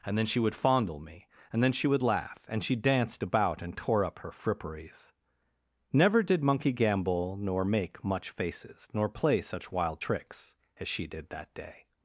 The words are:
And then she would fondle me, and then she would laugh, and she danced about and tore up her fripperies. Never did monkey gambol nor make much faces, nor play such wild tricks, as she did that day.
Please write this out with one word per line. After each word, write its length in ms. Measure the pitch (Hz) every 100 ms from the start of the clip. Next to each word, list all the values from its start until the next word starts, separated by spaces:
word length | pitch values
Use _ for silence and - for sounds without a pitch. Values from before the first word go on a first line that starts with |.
And 120 | - 107
then 80 |
she 140 | 113 123
would 160 | 110
fondle 460 | - 135 131 101 76
me, 280 | 80 82 _ _ -
and 100 | 113
then 100 | 127
she 160 | 127 143
would 160 | 139
laugh, 440 | 123 98 - - -
and 140 | 110
she 140 | - 123
danced 460 | 131 135 120 -
about 400 | 92 110 98 78
and 140 | 87 -
tore 280 | - 110
up 160 | 90 -
her 100 | 85
fripperies. 840 | - - 101 78 78 78 - - _ _ _ _ _ _ _ _
Never 300 | 135 190 226
did 200 | 190 180
monkey 300 | 139 139 147
gambol 680 | 120 110 98 92 87 90 98
nor 260 | 101 92
make 400 | 95 107 90 -
much 260 | 98 92 -
faces, 580 | - 90 - - - -
nor 160 | 107 107
play 320 | - 156 110
such 320 | - 90 -
wild 300 | 92 82 80
tricks, 560 | - 107 - - - _ _ _
as 100 | 92
she 180 | - 80
did 240 | 82 78
that 240 | 78 76
day. 320 | - 78 - _ _